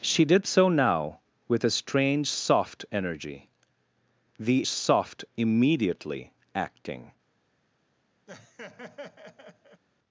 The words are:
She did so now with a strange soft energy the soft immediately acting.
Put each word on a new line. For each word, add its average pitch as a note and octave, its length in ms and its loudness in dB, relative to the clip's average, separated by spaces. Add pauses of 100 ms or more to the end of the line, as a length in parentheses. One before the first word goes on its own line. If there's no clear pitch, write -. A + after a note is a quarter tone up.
She - 240 2
did F#3 220 2
so F#3 200 6
now G#2 520 2 (280)
with A#2 160 2
a A#2+ 60 4
strange C#3 580 0
soft - 640 -2
energy D#2 600 -6 (880)
the B2 280 0
soft - 580 -2 (120)
immediately A2+ 960 0 (240)
acting. C2+ 560 -8 (3000)